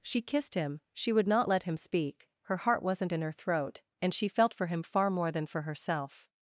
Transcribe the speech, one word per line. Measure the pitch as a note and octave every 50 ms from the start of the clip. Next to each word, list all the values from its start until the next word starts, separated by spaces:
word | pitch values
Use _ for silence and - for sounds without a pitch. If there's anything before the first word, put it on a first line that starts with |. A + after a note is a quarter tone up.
She | _ - - A#3+
kissed | A3+ - - D4 C#4+ - -
him, | F#3 D#3 C#3+ C#3+ D#3 _ _ _
she | - - A#3 A3
would | A3 G3
not | G3 G#3+ A#3 B3
let | - F#3+ F#3 -
him | F3+ D#3+
speak; | D#3 - - - F3 D3+ C#3 - _ - _ _ _ _
her | - F#3+
heart | F3+ - A#3+ A#3+ -
wasn't | - F#3 F#3+ - F#3+ F3
in | F3 D#3+
her | D#3+ D#3
throat, | D#3 - - - E3+ D#3 C#3 C3+ - - _ _ _ _
and | - F#3 F3+
she | - G#3
felt | G3+ - - A3+ A#3 -
for | - F#3
him | E3 E3+ E3 D#3+
far | - - G3 G3 G3+
more | F#3 F3+ E3+ E3
than | D#3+ E3 D#3
for | - - D#3+ D3
herself. | D#3 D3+ - - - E3 D3+ C#3 C#3 - - - _ _ _